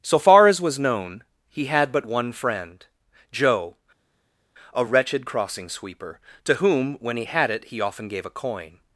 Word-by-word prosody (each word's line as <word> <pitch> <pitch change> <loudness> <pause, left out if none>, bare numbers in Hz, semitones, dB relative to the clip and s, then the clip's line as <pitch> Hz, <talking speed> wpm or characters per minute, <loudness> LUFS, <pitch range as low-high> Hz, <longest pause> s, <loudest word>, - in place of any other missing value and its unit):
So - - +3
far 195 +6 +9
as 200 -3 +4
was 160 -6 -3
known, 110 -6 -3 0.2
he 150 - -7
had 145 -1 +1
but 140 -4 -2
one 120 +1 -4
friend 100 -7 -6 0.5
Joe, - - +1 1.0
a 125 - 0
wretched 130 +3 +1
crossing 95 -2 -6
sweeper, 90 +1 -12 0.3
to - - +3
whom, 140 -7 0
when 120 -1 -6
he 115 - -5
had 160 +5 0
it, - - -5
he 115 -3 -11
often 100 +1 -6
gave 105 - -8
a - - -11
coin. 80 +3 -10
120 Hz, 175 wpm, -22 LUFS, 105-145 Hz, 1.0 s, far